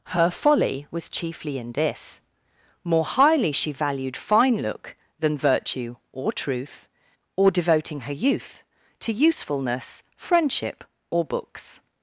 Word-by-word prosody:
Her 170 -1 +3
folly 175 - +2
was 170 0 -4
chiefly 160 -4 -4
in 120 -2 -8
this: 155 +4 -1 0.6
More 165 -2 +2
highly 270 - +5
she 150 +1 +3
valued 135 -2 -3
fine 230 +2 +4
look, - - -6 0.2
Than 155 -1 +1
virtue, 130 -3 0
or 130 0 -2
truth, 130 0 -5 0.5
Or 195 +1 +6
devoting 160 -5 +1
her 145 +4 -6
youth 265 - -2 0.4
To 225 - -1
usefulness, 145 - 0
friendship, 335 -6 +1 0.3
or 170 0 +1
books. - - -5
155 Hz, 125 wpm, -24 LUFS, 140-200 Hz, 0.6 s, Or